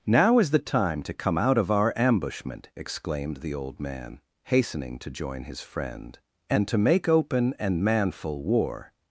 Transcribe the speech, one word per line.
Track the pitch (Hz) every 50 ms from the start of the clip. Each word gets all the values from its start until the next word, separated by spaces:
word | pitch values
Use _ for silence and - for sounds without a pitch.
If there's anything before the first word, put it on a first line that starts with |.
| _
"Now | - 110 135 180 220 247 247
is | 180 143
the | 147 147
time | - - - 123 101 87 78 76 -
to | - 90
come | - - 101 85
out | 80 104 131 135
of | 120 95 85
our | 107 104 104 110 -
ambushment," | 113 120 127 117 95 71 67 - - - 65 60 52 - - _
exclaimed | - 80 - - - - 87 78 73 71 76 76
the | 67 78 78 71
old | 71 67 67 69 -
man, | 76 69 67 65 62 57 58 - _ _ _ _ _
hastening | - 127 131 120 - - 76 67 62 62 64
to | - -
join | 65 - 80 67 67 65 62
his | 69 - -
friend, | - - - 78 71 64 58 55 53 58 - _ _ _ _ _ _ _
"and | - 107 101
to | - -
make | 104 104 123 170 190 -
open | 170 160 160 147 _ 131 123 123 123 139 -
and | 107 98 92 82 95
manful | 107 113 110 101 95 - - - 80 76 71 71
war. | 87 117 117 85 67 58 53 52 - _ _ _ _